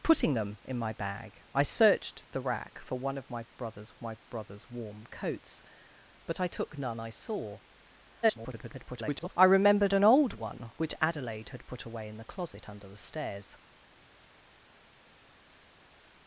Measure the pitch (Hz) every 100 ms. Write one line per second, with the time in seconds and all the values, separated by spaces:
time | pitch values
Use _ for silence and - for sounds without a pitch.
0 | - 320 190 123 104 107 - 123 113 110
1 | 101 104 101 - - 135 143 - 220 180
2 | - - - 135 127 113 - - - 127
3 | 135 139 - 120 117 - 120 107 107 -
4 | 113 110 - 117 107 104 - 120 110 104
5 | 107 - 185 117 - - - - - -
6 | - - - 170 180 - 156 139 131 113
7 | 113 - - 208 110 98 - - - -
8 | - - 226 113 117 - 117 131 - 123
9 | 120 143 170 - 185 190 202 202 196 196
10 | 202 277 262 104 110 - 113 - 160 -
11 | 160 160 123 110 113 127 - 127 120 113
12 | 107 107 113 - 175 98 - 104 98 101
13 | - 160 127 101 101 - - - - -
14 | - - - - - - - - - -
15 | - - - - - - - - - -
16 | - -